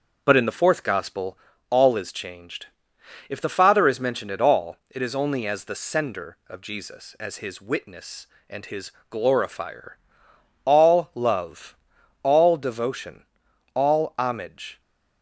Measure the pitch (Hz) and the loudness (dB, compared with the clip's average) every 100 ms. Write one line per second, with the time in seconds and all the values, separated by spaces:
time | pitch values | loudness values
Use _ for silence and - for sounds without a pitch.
0 | _ _ - 135 117 - 180 175 - 98 | _ _ 2 4 2 2 2 2 0 -2
1 | - 98 95 _ _ _ _ 123 131 110 | -4 -8 -8 _ _ _ _ 4 4 2
2 | 90 - 90 87 87 - - _ _ _ | -6 -12 -12 -16 -18 -18 -18 _ _ _
3 | - - - 131 151 - 185 208 160 113 | -20 -20 -12 -6 -4 4 6 6 4 2
4 | 127 117 104 98 127 113 85 - _ 131 | -6 -6 -10 0 4 2 0 -16 _ -8
5 | 127 131 147 135 104 101 - 101 - 160 | -6 -4 -2 -2 -4 -8 -8 -12 -4 -4
6 | 147 95 82 _ _ 92 98 104 - - | -4 -10 -14 _ _ -16 -12 -12 -12 -18
7 | - _ 107 - 104 90 98 151 - 85 | -20 _ -12 -10 -12 -12 -8 -8 -8 -18
8 | - - - _ _ 101 - 101 92 _ | -16 -18 -20 _ _ -16 -12 -12 -12 _
9 | _ 113 123 131 95 - 87 55 - - | _ -2 2 2 -2 -6 -10 -12 -20 -20
10 | _ _ _ _ _ _ - 147 160 175 | _ _ _ _ _ _ 4 6 8 6
11 | 160 120 120 98 85 76 - _ _ _ | 0 -2 0 0 -4 -14 -20 _ _ _
12 | _ _ 135 151 175 165 131 113 120 120 | _ _ 2 6 6 4 -2 -4 -4 -6
13 | 90 58 _ _ _ _ _ 127 143 156 | -14 -18 _ _ _ _ _ -2 2 2
14 | 160 - 127 117 87 80 - - _ _ | 0 -2 -4 -4 -10 -14 -18 -18 _ _
15 | _ _ | _ _